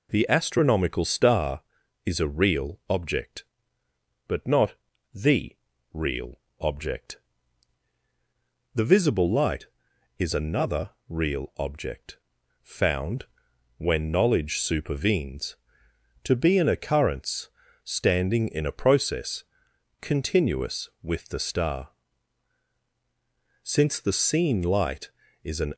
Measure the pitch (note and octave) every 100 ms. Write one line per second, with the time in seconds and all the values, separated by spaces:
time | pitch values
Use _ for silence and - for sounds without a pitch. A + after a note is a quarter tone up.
0 | _ G#2+ - D3+ - - D3 G#2 F2+ -
1 | E2 - B2 A2 D2 C2+ _ _ _ _
2 | - E2+ D#2 D2+ G2 D2 C#2 F2+ _ F#2+
3 | E2 C#2+ - - _ _ _ _ _ _
4 | _ _ - F2+ - C#3 G#2+ - _ _
5 | _ - A2+ A#2+ B1+ _ _ _ _ D#2
6 | D2+ A#1+ A#1+ C2 _ _ D2+ D2 D2 B1
7 | - - _ _ _ _ _ _ _ _
8 | _ _ _ _ _ _ _ A#2 A2+ G3+
9 | E3+ F#2+ F2 A#2+ C#3 C#2 - _ _ _
10 | _ _ E2+ D#2+ D#2 G2+ D3+ D2+ - _
11 | _ E2 D#2 C#2 C2+ - C#2+ C#2+ C2 A1
12 | - - _ _ _ _ _ - F2+ C#2+
13 | D2 A#2 - _ _ _ _ _ E2+ D#2+
14 | D#2 E2+ A#2 G2+ D2 - - D#2+ - C#2+
15 | F#2+ G2 C#2 C2+ - - _ _ _ _
16 | _ _ - B2+ E3 F#3+ D3 F2 - D3+
17 | A#2 C2+ - - - _ _ _ - -
18 | G2 F2+ F#2 A2+ A2+ D#2 D2 - B2+ C#3
19 | - B1+ - - _ _ _ _ _ _
20 | - C#3+ - F#3 C#3 C2+ B1+ - - _
21 | E2+ E2 - C#2+ - - E2 C2+ C2+ _
22 | _ _ _ _ _ _ _ _ _ _
23 | _ _ _ _ _ _ - - D3 -
24 | - - - D#3+ F3 G#2 F2 G2 D2+ C2+
25 | - _ _ _ E2 D#2+ D2+